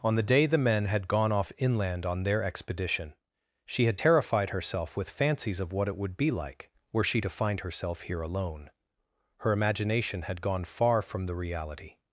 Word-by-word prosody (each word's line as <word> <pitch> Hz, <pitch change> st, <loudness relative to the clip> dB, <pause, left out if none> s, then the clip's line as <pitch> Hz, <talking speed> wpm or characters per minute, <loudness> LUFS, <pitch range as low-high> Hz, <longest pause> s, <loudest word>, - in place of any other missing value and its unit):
On 110 Hz, 0 st, +3 dB
the 115 Hz, -, +2 dB
day 135 Hz, +8 st, +6 dB
the 160 Hz, +1 st, +4 dB
men 115 Hz, -7 st, +3 dB
had 100 Hz, -2 st, -1 dB
gone 110 Hz, +2 st, +3 dB
off 100 Hz, -2 st, 0 dB
inland 100 Hz, -9 st, 0 dB
on 90 Hz, +1 st, -2 dB
their 105 Hz, +2 st, +1 dB
expedition 90 Hz, -4 st, -3 dB, 0.5 s
she 120 Hz, -, +2 dB
had 115 Hz, -4 st, +1 dB
terrified 115 Hz, -11 st, +4 dB
herself -, -, -1 dB
with -, -, -4 dB
fancies 140 Hz, -9 st, +1 dB
of 95 Hz, -2 st, -5 dB
what 100 Hz, +1 st, 0 dB
it 100 Hz, -, -5 dB
would 100 Hz, -2 st, -5 dB
be 155 Hz, +3 st, +2 dB
like 75 Hz, -, -7 dB, 0.2 s
were 110 Hz, -1 st, +2 dB
she 115 Hz, -, +3 dB
to 100 Hz, -, -3 dB
find 105 Hz, +1 st, -2 dB
herself 85 Hz, -1 st, -3 dB
here 85 Hz, -2 st, -5 dB
alone. 80 Hz, -4 st, -6 dB, 0.7 s
Her 110 Hz, -, +2 dB
imagination 105 Hz, -1 st, +1 dB
had 90 Hz, 0 st, -6 dB
gone 95 Hz, -2 st, -2 dB
far 115 Hz, +6 st, +2 dB
from 95 Hz, -2 st, -6 dB
the 90 Hz, -, -4 dB
reality. 85 Hz, -4 st, -8 dB
100 Hz, 195 wpm, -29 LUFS, 90-110 Hz, 0.7 s, day